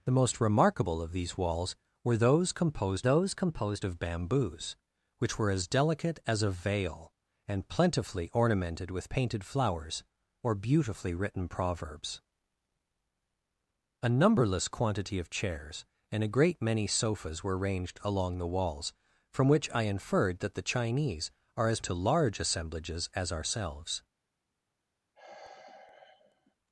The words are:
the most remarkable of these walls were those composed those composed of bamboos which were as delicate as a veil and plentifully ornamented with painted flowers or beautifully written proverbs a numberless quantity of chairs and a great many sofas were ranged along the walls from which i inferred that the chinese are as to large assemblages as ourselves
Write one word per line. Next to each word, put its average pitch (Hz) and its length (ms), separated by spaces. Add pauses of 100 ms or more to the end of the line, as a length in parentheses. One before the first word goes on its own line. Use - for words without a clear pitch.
the - 80
most 127 300
remarkable 107 580
of 82 120
these 87 260
walls 85 380 (280)
were 120 140
those 143 360
composed 110 540
those 156 340
composed 107 500
of 90 140
bamboos 87 760 (400)
which - 200
were 107 140
as 95 160
delicate 156 580
as 110 160
a 104 100
veil 95 640 (360)
and 98 180
plentifully 107 680
ornamented 92 600
with 92 180
painted 117 340
flowers 87 600 (380)
or 117 120
beautifully 107 600
written 92 340
proverbs 85 720 (1800)
a 120 80
numberless 127 580
quantity 101 500
of 85 120
chairs 76 560 (260)
and 107 100
a 107 60
great 143 320
many 110 260
sofas 92 560
were 95 160
ranged 92 460
along 92 340
the 87 80
walls 85 460 (380)
from 135 180
which 147 220
i 117 140
inferred 101 560
that - 160
the 90 60
chinese 120 680 (240)
are 113 120
as 113 180
to - 100
large 117 460
assemblages 82 720
as 90 180
ourselves 80 720 (2750)